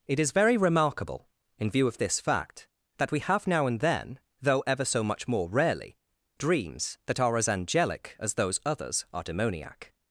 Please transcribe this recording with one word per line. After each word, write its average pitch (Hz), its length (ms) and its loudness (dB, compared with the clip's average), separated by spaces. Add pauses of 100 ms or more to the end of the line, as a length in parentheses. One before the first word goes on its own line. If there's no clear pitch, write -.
It 139 120 0
is 151 120 2
very 220 260 6
remarkable, 156 720 0 (300)
in 107 120 0
view 135 160 4
of 113 100 -2
this - 220 0
fact, - 480 -4 (300)
that 139 140 0
we 151 80 0
have 196 260 0
now 160 220 2
and 120 120 0
then, 131 400 -2 (220)
though 135 240 2
ever 131 200 0
so 117 180 0
much 104 240 -2
more 104 200 0
rarely, 101 480 -2 (440)
dreams 127 680 -4
that 127 140 -4
are 120 180 2
as 113 100 0
angelic 101 720 -2
as 107 140 -4
those 98 320 0
others 143 480 -4
are 87 100 -4
demoniac. 85 680 -4 (160)